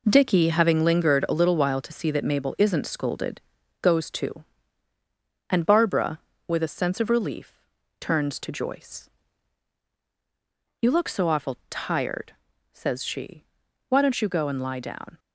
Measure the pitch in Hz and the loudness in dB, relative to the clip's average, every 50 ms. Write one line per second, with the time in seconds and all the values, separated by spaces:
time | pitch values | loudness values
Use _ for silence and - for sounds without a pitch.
0 | _ 208 208 277 269 - - 175 165 165 156 165 165 170 160 156 160 165 165 175 | _ 6 6 6 6 6 4 2 4 2 4 4 4 4 4 4 4 4 2 4
1 | 165 156 143 139 127 - 147 156 175 175 175 160 143 139 135 135 - - - - | 4 4 2 2 2 0 2 2 2 2 4 2 2 2 0 -2 -4 -8 -12 -4
2 | - 160 143 147 - 147 147 143 135 131 - - 202 208 190 147 - - - - | -4 -2 -2 0 -2 0 -2 -2 -2 -4 2 2 2 2 2 -2 -2 -4 -8 -4
3 | - 123 71 - - - - - _ _ _ _ _ _ _ _ - 185 170 165 | -4 -4 -2 -2 -4 -6 -6 -8 _ _ _ _ _ _ _ _ 2 2 2 2
4 | 156 - - - 147 - - 160 156 _ _ _ _ _ _ _ _ _ _ _ | -2 -6 -6 -6 -6 -6 -6 -10 -18 _ _ _ _ _ _ _ _ _ _ _
5 | _ _ _ _ _ _ _ _ _ _ 190 175 165 - 208 220 233 202 151 127 | _ _ _ _ _ _ _ _ _ _ -2 0 4 4 4 4 4 2 0 0
6 | - - 156 - _ _ _ _ _ - 170 160 160 156 - - 180 175 185 - | 0 -2 -4 -10 _ _ _ _ _ -2 -2 0 0 -2 -2 -2 -2 -2 0 -2
7 | 226 214 233 240 208 156 - - - - _ _ _ _ _ _ _ _ _ _ | 0 0 0 0 0 -2 -6 -8 -12 -16 _ _ _ _ _ _ _ _ _ _
8 | - - 170 151 143 143 - - - - 147 - 127 - - - - - - - | -4 -2 0 0 0 -2 -4 -6 -10 -10 -6 -6 -6 -6 -6 -10 -16 -18 -18 -18
9 | - _ _ _ _ _ _ _ _ _ _ _ _ _ _ _ _ _ _ _ | -20 _ _ _ _ _ _ _ _ _ _ _ _ _ _ _ _ _ _ _
10 | _ _ _ _ _ _ _ _ _ _ _ _ _ _ _ _ - 240 277 339 | _ _ _ _ _ _ _ _ _ _ _ _ _ _ _ _ 0 2 2 2
11 | 330 - - - 180 165 156 147 - 139 123 _ _ _ - - - - 170 147 | -2 -2 -2 -2 0 2 0 0 -2 -6 -8 _ _ _ -12 -10 -6 -4 -2 -2
12 | 131 - - - - - - _ _ _ _ _ _ _ _ - - 147 123 131 | -2 -4 -6 -8 -10 -14 -20 _ _ _ _ _ _ _ _ -6 -4 -4 -4 -4
13 | - - - 135 - - - 151 _ _ _ _ _ _ _ _ _ _ 254 277 | -6 -8 -8 -8 -10 -12 -16 -20 _ _ _ _ _ _ _ _ _ _ 2 2
14 | 285 277 247 - 220 185 - 165 151 143 139 131 131 131 131 131 123 117 82 50 | 2 2 0 0 -2 -2 0 -2 -2 -2 -4 -4 -4 -6 -6 -8 -8 -10 -10 -12
15 | 50 - 165 _ _ _ | -14 -16 -18 _ _ _